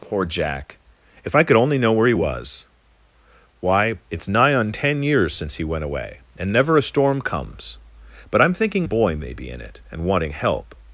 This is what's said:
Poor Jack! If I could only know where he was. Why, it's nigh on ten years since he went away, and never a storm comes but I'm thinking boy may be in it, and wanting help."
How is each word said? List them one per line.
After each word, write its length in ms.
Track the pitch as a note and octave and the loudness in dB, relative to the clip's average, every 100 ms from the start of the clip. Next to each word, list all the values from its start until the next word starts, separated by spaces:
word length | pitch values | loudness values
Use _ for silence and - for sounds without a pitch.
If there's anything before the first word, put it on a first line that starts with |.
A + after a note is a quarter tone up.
Poor 240 | - G#2 | -4 -4
Jack! 540 | F2+ F2 D2+ C#2 - - _ _ _ - | -2 -2 -4 -6 -12 -20 _ _ _ -14
If 120 | - | 0
I 80 | C#3+ | 2
could 120 | E3 | 6
only 220 | A2+ C3+ C#3 | 4 4 2
know 160 | A#2 | 2
where 140 | A2 A#2+ | 4 4
he 60 | |
was. 540 | G#2 D#2+ A#1+ A#1+ - - _ _ _ _ _ _ _ _ _ | 2 0 -4 -8 -12 -16 _ _ _ _ _ _ _ _ _
Why, 400 | F#2 F#2+ A2 G2+ _ | 2 2 2 -2 _
it's 180 | G2+ - | -8 -2
nigh 260 | G#2+ C3+ | 4 4
on 180 | C3+ G#2+ | 4 0
ten 300 | G#2+ C#3+ C#3+ | -2 -2 0
years 320 | C#3+ C#3+ E2 | 2 2 2
since 220 | - D2+ - | 0 -4 -4
he 80 | |
went 200 | D#2+ D#2+ | -4 -4
away, 380 | D2+ C#2 A1 - - - | -4 -6 -8 -14 -20 -8
and 140 | F#2+ | 0
never 260 | A2 D3 D#3+ | 2 4 2
a 40 | |
storm 400 | - D3 C#3 C#3 | 2 0 0 0
comes 560 | - D2+ A1 - - - - - - - - | -4 -6 -6 -12 -14 -14 -20 -20 -20 -20 -2
but 120 | G#2+ | 2
I'm 120 | D3+ | 2
thinking 320 | F3+ A3 G3 | 2 -2 -2
boy 340 | E3 A2 G#2 D2+ | 0 2 2 0
may 180 | B1+ | -8
be 160 | B1+ B1+ | -10 -12
in 100 | B1 | -12
it, 220 | A1 - - | -16 -18 -14
and 140 | D#2+ | -6
wanting 280 | E2+ F#2+ D#2+ | -2 0 -2
help." 420 | D2 A2 C#2+ - - - | -2 -2 -2 -8 -20 -20